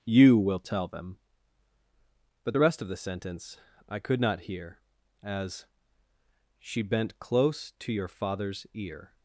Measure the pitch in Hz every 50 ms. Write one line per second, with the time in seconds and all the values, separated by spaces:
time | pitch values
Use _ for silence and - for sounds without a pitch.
0 | _ 117 113 123 135 135 123 110 98 98 95 90 - - 110 98 90 87 - -
1 | 85 92 95 _ _ _ _ _ _ _ _ _ _ _ _ _ _ _ _ _
2 | _ _ _ _ _ _ _ _ _ - - 139 151 165 165 - 110 92 95 -
3 | - 98 92 90 - 92 90 85 - - - - - _ _ _ _ - 104 104
4 | - - 131 123 123 110 98 90 - - 95 90 87 85 - _ _ _ _ _
5 | _ _ _ _ - 104 101 98 95 92 - - - _ _ _ _ _ _ _
6 | _ _ _ _ _ _ _ _ _ _ _ _ - - - 120 110 98 113 110
7 | 113 104 - _ - - 123 123 131 151 151 - - - _ _ - - 113 101
8 | 95 87 - _ 104 98 98 98 104 98 98 - - - - 110 101 87 78 76
9 | - - _ _